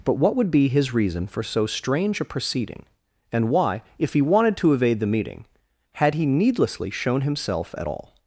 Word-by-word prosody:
But - - +1
what - - +3
would 245 -8 +1
be 145 -4 +5
his 135 -1 +1
reason 95 -6 -1
for 115 +2 -6
so 110 0 -1
strange 165 - -1
a - - -2
proceeding, 130 -4 -5 0.5
and 115 -1 0
why, 110 - +1
if 155 -3 -2
he 145 - +4
wanted 210 +8 +4
to 160 -4 +4
evade 120 -4 +2
the 110 - -1
meeting, 105 0 -3 0.5
had 150 0 +2
he 160 0 -1
needlessly 195 - +1
shown 130 +2 -1
himself 145 +1 -3
at - - -6
all? - - -8
135 Hz, 195 wpm, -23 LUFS, 115-155 Hz, 0.5 s, be